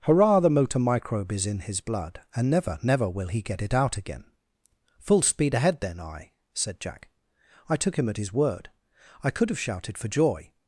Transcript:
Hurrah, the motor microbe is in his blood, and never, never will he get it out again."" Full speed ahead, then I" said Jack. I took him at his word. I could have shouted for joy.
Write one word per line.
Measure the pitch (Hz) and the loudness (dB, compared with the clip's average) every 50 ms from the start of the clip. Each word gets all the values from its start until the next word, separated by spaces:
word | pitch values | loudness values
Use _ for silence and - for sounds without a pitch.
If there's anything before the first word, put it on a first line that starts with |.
| - | 4
Hurrah, | - 156 180 208 214 208 190 | 4 6 6 8 6 6 6
the | 170 170 | 6 6
motor | 147 143 139 - - 127 | 6 4 4 2 2 0
microbe | 123 123 120 117 - - 120 104 98 92 | 2 2 2 0 0 -2 -4 -4 -2 -4
is | 107 98 95 | -4 -2 -2
in | 104 104 98 | -2 -2 -6
his | 92 - 101 | -6 -6 -8
blood, | - _ - 113 101 80 82 - - _ _ - | -6 _ -4 -6 -4 -6 -8 -12 -18 _ _ -4
and | 120 120 131 | -2 0 2
never, | 156 180 - - - - | 2 2 0 -2 -6 -4
never | - 120 135 135 117 95 | 0 0 2 2 0 -2
will | 87 98 92 | -2 -6 -6
he | 85 101 113 | -4 -4 -4
get | 101 - 101 - | -4 -4 -6 -6
it | 104 104 - | -2 0 0
out | 127 139 123 - | 2 2 0 -2
again."" | 104 98 - 73 60 - _ _ _ _ _ _ _ _ _ _ _ _ _ _ _ | -6 -8 -10 -12 -14 -16 _ _ _ _ _ _ _ _ _ _ _ _ _ _ _
Full | - - 208 190 | 0 2 2 4
speed | - - - - 151 143 127 | 4 0 0 0 0 0 2
ahead, | 117 135 180 175 - | 2 2 2 0 0
then | - 92 85 87 | -6 -6 -6 -8
I" | 82 80 78 78 73 _ _ _ _ _ _ | -12 -12 -12 -14 -16 _ _ _ _ _ _
said | - - 107 90 _ | -6 -6 -6 -6 _
Jack. | - 90 - - - _ _ _ _ _ _ _ _ _ _ - _ | -10 -12 -12 -12 -20 _ _ _ _ _ _ _ _ _ _ -20 _
I | - 165 | -4 -2
took | 147 - 196 - | 0 0 0 0
him | - 131 110 | 0 0 0
at | 104 | -2
his | 107 104 92 95 | -4 -6 -2 0
word. | 127 147 135 92 85 - - _ _ _ _ _ _ - - - - - | 0 0 0 0 -4 -12 -20 _ _ _ _ _ _ -20 -20 -18 -4 -4
I | 139 | -4
could | - - 233 220 | 0 0 -2 0
have | 214 - | 0 -6
shouted | - - 101 92 - - 101 | -4 -6 -6 -6 -8 -10 -10
for | - - | -8 -8
joy. | 107 - 135 160 147 95 76 - _ _ _ _ | -4 0 2 2 2 2 -2 -10 _ _ _ _